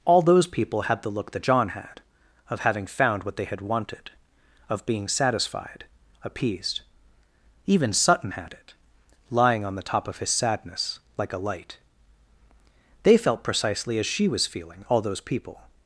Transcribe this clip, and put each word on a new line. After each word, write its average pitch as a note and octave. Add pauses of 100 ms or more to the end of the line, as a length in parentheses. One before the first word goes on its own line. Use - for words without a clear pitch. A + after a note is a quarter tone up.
All F3
those F3
people G#2+
had A2
the A2
look G#2
that -
John B2+
had, - (480)
of A2+
having G#2
found G#2
what G2+
they G#2
had G2
wanted, G#2+ (560)
of G#2+
being G#2
satisfied, - (380)
appeased. - (840)
Even D#3+
Sutton -
had F2
it, - (560)
lying A#2+
on G2
the F#2
top -
of G2
his G2+
sadness, - (180)
like G#2
a F#2+
light. F#2 (1200)
They G#3+
felt B2+
precisely A2+
as G#2+
she G#3
was A2+
feeling E2+
all A#2+
those G2+
people. - (240)